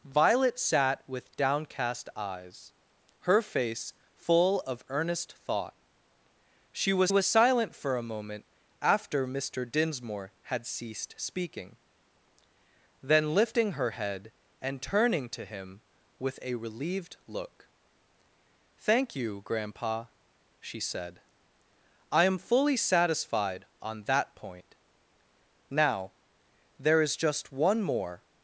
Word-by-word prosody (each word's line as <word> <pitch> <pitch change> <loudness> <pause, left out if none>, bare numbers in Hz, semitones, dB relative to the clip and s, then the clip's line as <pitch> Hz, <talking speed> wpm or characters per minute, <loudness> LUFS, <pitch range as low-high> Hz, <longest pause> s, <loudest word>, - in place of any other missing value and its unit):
Violet 230 - +4
sat 135 - +2
with 130 -1 -9
downcast 135 -4 -1
eyes, 90 -3 -9 0.5
her 185 +5 +5
face 120 - -3 0.2
full 175 +4 +4
of 130 -1 -7
earnest 165 +5 -2
thought. - - -4 1.0
She 195 - +1
was 185 0 +4
was 195 0 +4
silent 235 0 +5
for 135 -3 -2
a 120 - -3
moment 105 -2 -8 0.4
after 135 -3 +2
Mister 130 -1 -3
Dinsmore 120 -8 -2
had 125 -2 -4
ceased 115 -2 -6
speaking, 175 - -6 1.3
then 155 +2 +4
lifting 220 0 +3
her 125 -6 -1
head 100 -1 -6 0.3
and 135 0 -4
turning 195 - +2
to - - -7
him 95 -1 -11 0.4
with 135 0 -4
a 125 -1 -4
relieved 140 - -5
look, - - -10 1.1
"Thank 235 - +2
you, 110 -6 -4
grandpa," 110 +1 -4 0.5
she - - -9
said. 90 0 -5 0.9
"I - - +7
am 190 0 +4
fully 270 - +3
satisfied 150 - +2 0.2
on 110 -1 -7
that - - +1
point. 90 0 -15 0.9
Now, 135 -11 +2 0.7
there 155 +3 +5
is 150 - +1
just 150 -2 0
one 180 +11 +2
more. 90 - -3
135 Hz, 115 wpm, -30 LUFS, 110-180 Hz, 1.3 s, I